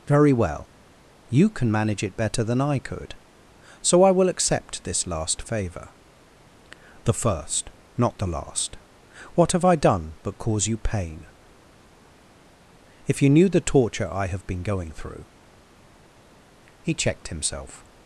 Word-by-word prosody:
'Very 145 -1 +6
well. 105 - -2 0.6
You 165 - +5
can 125 - -2
manage 110 -1 -1
it 100 -3 -6
better 115 +1 -1
than 120 +3 -1
I 140 -1 0
could. - - -12 0.7
So 175 +1 +6
I 195 - +8
will 190 0 +4
accept 175 - -1
this - - -1
last 80 -2 -3
favour.' 100 -6 -8 1.1
'The - - +1
first, - - -2 0.3
not 120 -3 0
the 100 - -4
last. 85 - -4 0.6
What 170 -1 +4
have 185 -1 +1
I 180 -1 +7
done 80 - +1
but 100 -1 -8
cause 105 -3 -1
you 115 +1 -2
pain?... 85 -7 -7 1.8
If - - -2
you 140 - +6
knew 170 +7 +7
the 175 -1 +3
torture 135 -6 +1
I 95 0 -4
have 95 0 -9
been 90 -3 -7
going 90 -5 -5
through....' - - -16 1.5
He - - -2
checked - - -3
himself. - - -6
110 Hz, 145 wpm, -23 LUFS, 95-145 Hz, 1.8 s, I